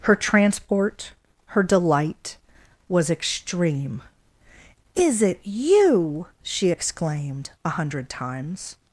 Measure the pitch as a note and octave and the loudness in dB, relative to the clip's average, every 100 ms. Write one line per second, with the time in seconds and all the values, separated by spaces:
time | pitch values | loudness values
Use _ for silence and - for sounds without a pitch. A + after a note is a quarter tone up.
0 | - G3+ - G#3 G3+ - - G3+ G3+ - | 4 2 4 4 4 0 -2 -2 -2 -4
1 | - _ _ _ _ G#3+ F#3+ F#3+ F3 C#3+ | -20 _ _ _ _ 0 4 2 4 2
2 | D3+ - - - _ _ _ _ _ F3+ | 0 -6 -16 -20 _ _ _ _ _ 0
3 | D#3+ E3 - - - F3 E3+ C#3 C#3 C3 | 0 -2 -4 -8 -8 -2 -2 -2 -6 -10
4 | - _ _ _ _ - - _ _ - | -14 _ _ _ _ -20 -20 _ _ 0
5 | F4 A3 G#3 F3+ G3+ G#3 D4 G#4 G4 A3 | 0 2 0 0 -8 -6 4 6 6 4
6 | E3 D3 F3 _ - - F#3 E3 - - | 2 -4 -10 _ -10 -2 0 0 -6 -4
7 | E3 D3 C#3+ C3+ C3+ _ E3 E3+ D3+ C#3+ | -6 -4 -8 -10 -12 _ -6 -4 -6 -6
8 | B2 - B2+ C3 D3 F#3 - - _ | -10 -10 -10 -8 -10 -12 -14 -18 _